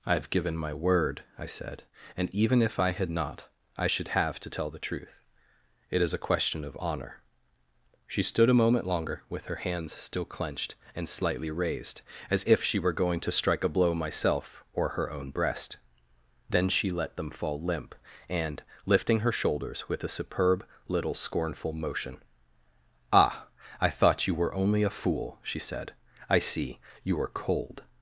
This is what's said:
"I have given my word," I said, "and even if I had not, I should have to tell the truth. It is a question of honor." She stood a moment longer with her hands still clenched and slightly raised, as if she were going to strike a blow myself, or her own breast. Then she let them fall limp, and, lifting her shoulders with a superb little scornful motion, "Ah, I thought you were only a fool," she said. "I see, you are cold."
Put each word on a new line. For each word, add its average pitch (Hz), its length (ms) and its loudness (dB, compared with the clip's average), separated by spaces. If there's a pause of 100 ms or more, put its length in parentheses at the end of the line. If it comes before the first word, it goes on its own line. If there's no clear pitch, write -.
"I 90 100 2
have - 140 -6
given 82 280 0
my 78 160 -4
word," 78 500 0 (140)
I - 80 -8
said, - 380 -10 (340)
"and 92 140 0
even 113 300 4
if 113 180 0
I 92 120 2
had 87 180 -4
not, 80 380 -4 (300)
I 87 100 0
should - 240 -2
have 80 300 0
to - 100 -12
tell 76 200 -4
the 78 100 -12
truth. - 400 -8 (680)
It 90 100 0
is 85 140 2
a - 140 -6
question 85 360 0
of 69 160 -10
honor." 78 420 -4 (840)
She - 160 -2
stood 113 280 4
a 123 120 6
moment 117 240 4
longer 82 420 -2
with 90 200 -8
her 85 80 -4
hands 87 400 -4
still - 300 -4
clenched - 500 -8 (200)
and 87 140 -4
slightly 80 400 -2
raised, 78 540 -4 (260)
as 98 160 2
if 110 180 6
she - 140 0
were 87 160 2
going 87 280 0
to 90 100 0
strike 87 320 2
a 92 60 2
blow 85 260 4
myself, 80 760 0
or 82 180 -2
her - 200 -2
own 69 220 -6
breast. - 460 -2 (680)
Then 92 220 2
she 92 220 0
let 85 260 -4
them 80 140 -4
fall 76 280 -4
limp, 82 360 -4 (340)
and, 82 320 -2 (240)
lifting 104 360 4
her 117 100 2
shoulders 69 580 -2
with 82 140 -2
a 85 60 -4
superb - 540 0 (240)
little 85 280 -2
scornful 80 580 -2
motion, 76 480 -4 (880)
"Ah, 90 360 6 (340)
I 90 80 4
thought - 380 4
you 90 80 0
were 85 180 0
only 104 300 2
a 101 80 0
fool," 67 500 -2
she - 180 -8
said. - 340 -6 (360)
"I 95 80 6
see, 73 400 0 (260)
you 90 160 2
are - 100 -2
cold." - 540 -2 (180)